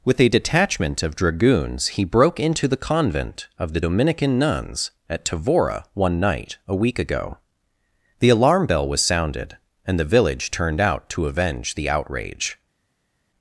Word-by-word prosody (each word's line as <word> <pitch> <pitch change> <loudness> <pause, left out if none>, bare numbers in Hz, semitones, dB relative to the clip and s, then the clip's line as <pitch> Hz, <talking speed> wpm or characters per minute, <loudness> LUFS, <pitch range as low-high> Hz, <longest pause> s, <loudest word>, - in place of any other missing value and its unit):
"With 130 +2 +1
a 125 -3 +7
detachment 160 - +1
of 80 -1 -4
dragoons 80 - +2
he 100 - -2
broke 130 - +4
into 155 -2 +1
the 135 -1 -3
convent 140 - -2
of 80 - -6
the 85 - -2
Dominican 130 - +1
nuns 150 0 -2 0.2
at - - -7
Tavora 80 -3 0
one 90 -3 0
night - - -2
a 100 - -2
week 115 +5 0
ago. - - -5 0.8
The 120 - +6
alarm 140 - +5
bell 70 - 0
was 70 0 +2
sounded, 80 -8 -1 0.3
and 95 -2 -2
the 80 - 0
village 75 - +2
turned 80 -2 -2
out - - 0
to - - -3
avenge 75 -5 -3
the - - -4
outrage. - - -4
95 Hz, 155 wpm, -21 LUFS, -, 0.8 s, a